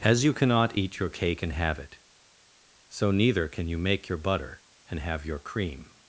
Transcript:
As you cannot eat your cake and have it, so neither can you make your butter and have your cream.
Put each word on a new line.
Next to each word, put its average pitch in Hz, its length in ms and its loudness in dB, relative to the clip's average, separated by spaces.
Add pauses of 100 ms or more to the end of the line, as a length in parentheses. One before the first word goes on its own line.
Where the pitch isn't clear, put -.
As 117 200 4
you 147 100 4
cannot 117 460 2
eat 95 240 -4
your 90 80 -2
cake 85 340 -2
and 85 80 -2
have 78 260 0
it, 71 220 -16 (920)
so 104 200 0
neither 98 380 4
can 85 200 -4
you 82 100 -2
make 95 320 0
your 85 100 -4
butter 95 440 -4 (280)
and 85 80 -4
have 78 260 -4
your 76 140 -6
cream. 71 540 -6 (160)